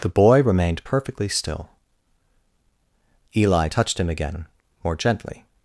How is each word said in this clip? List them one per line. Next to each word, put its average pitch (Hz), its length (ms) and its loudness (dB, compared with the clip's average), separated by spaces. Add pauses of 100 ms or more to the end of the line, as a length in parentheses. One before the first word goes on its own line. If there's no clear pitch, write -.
The - 80 -2
boy 113 320 6
remained 90 420 0
perfectly 127 480 -6
still. - 420 -8 (1700)
Eli 90 320 4
touched - 320 -2
him 87 120 -2
again, 78 360 -6 (380)
more 82 120 -2
gently. - 500 -4 (180)